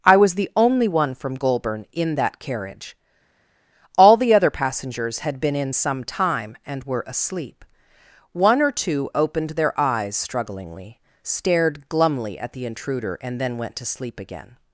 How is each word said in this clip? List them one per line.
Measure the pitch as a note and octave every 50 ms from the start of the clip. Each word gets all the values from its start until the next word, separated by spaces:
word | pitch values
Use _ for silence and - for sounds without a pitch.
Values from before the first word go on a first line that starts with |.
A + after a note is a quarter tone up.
| _
I | G3 F#3+
was | G3 G3+ G3 F3
the | F#3+ G3 - _
only | G#3+ A3+ B3 C4 B3+ A#3+
one | G#3 E3 D#3+ D3+ C3+ C3
from | _ - C3+ C3
Goulburn | C3 - C3 B2+ A#2+ - A2+ G#2+ G#2+ G2+ _
in | _ E3 E3 E3 D3+
that | C#3+ B2 A2 - _
carriage; | - - B2+ A2 G2 G2 - F#2+ - - - _ _ _ _ _ _ _ _ _ _ _ _ _ _ _ _ _ _ _ -
all | - F#3+ G3+ A3+
the | A3 B3+ A#3+ A3
other | G3+ F#3+ D3+
passengers | - - C#3 C3 B2+ - - C3 A#2 B2 A#2 A#2 A2+ -
had | - D#3 C#3 C3
been | C#3 D3 C#3+
in | C#3+ C#3 C3+
some | C3 - - D3+ C3+ C3 B2
time | - - - F#3+ F3+ D3+ A#2 A2+ G#2+ A#2+ - _
and | - C#3+ C3+ B2
were | C3+ B2+ A#2+ -
asleep. | - A#2+ - - - F#3+ F#3 C#3+ G#2+ _ _ - _ _ _ _ _ _ _ _ _ _ _ _ _
One | _ F3 F#3 G#3 A#3+ C#4
or | D4+ C#4+
two | C#4 - - - D3+ C#3 C#3 - -
opened | - D#3 D3+ - D#3+ D#3+ D3+
their | D#3 D#3+ D#3 - - -
eyes | D3 C3+ A#2+ A2+ G#2 G2+ G2+
strugglingly, | - - - - B2 A2 G#2 G2 F#2+ F#2 E2 E2 F#2 F#2 G#2 A#2 _ _ _ _ _
stared | _ - - - - F#3+ F3 E3+ E3 D#3+ D3 D3 - _
glumly | - D#3+ D#3+ D#3+ D3 B2+ A2+ G#2+ F#2 -
at | A2+ B2
the | - C3 B2
intruder, | A#2 A2+ - - - C3+ B2+ A2 G2 F2+ -
and | - B2+ B2 A#2+
then | C3 B2+ A#2+ A#2
went | A#2 - -
to | - B2
sleep | - - - C3 A#2+ - -
again. | F#2+ - F2+ D#2 A1+ - A#2+ _ _ _